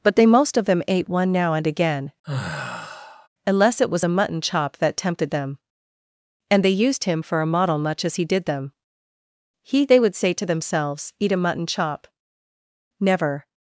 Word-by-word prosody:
But 210 -1 +4
they 230 - +8
most 245 +5 +5
of 230 - +2
them 180 -3 +2
ate 185 -2 0
one 180 +1 0
now 175 -3 +1
and 155 0 -1
again, 150 -3 -1 1.3
unless 205 +6 +3
it 255 - +3
was 175 +1 -1
a 175 - +2
mutton 175 -3 0
chop 155 -5 -2
that 155 -2 0
tempted 170 -5 -3
them. 140 -2 -4 0.9
And 200 -1 +5
they 190 - +5
used 230 +6 +1
him 165 -3 -1
for 160 0 -2
a - - -1
model 165 -1 +1
much 155 +2 -3
as 170 -2 -3
he 175 - -1
did 190 +2 -1
them. 140 -3 -5 0.9
"He," 280 +1 +1
they 255 -2 +7
would 215 -6 +2
say 185 -3 +1
to 205 - -5
themselves, 160 -4 -3
"eat 205 -1 0
a 190 - +2
mutton 170 -1 -2
chop? - - -3 0.9
Never." 155 -8 0
175 Hz, 185 wpm, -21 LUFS, 155-195 Hz, 1.3 s, they